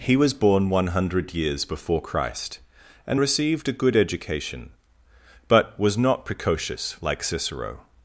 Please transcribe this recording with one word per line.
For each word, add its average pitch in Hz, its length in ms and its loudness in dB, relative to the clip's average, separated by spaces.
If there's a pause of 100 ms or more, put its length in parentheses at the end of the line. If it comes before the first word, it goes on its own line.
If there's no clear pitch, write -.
He 131 140 4
was 139 160 4
born 98 380 4
one 92 160 2
hundred 90 480 -2
years 76 280 -2
before 78 380 -4
Christ, - 600 -6 (460)
and 135 140 -2
received 151 500 0
a 135 40 -2
good 127 240 0
education, 78 760 -2 (800)
but 110 300 6
was 104 180 2
not 127 300 0
precocious, - 760 -4
like 73 240 -4
Cicero. 60 560 -6 (240)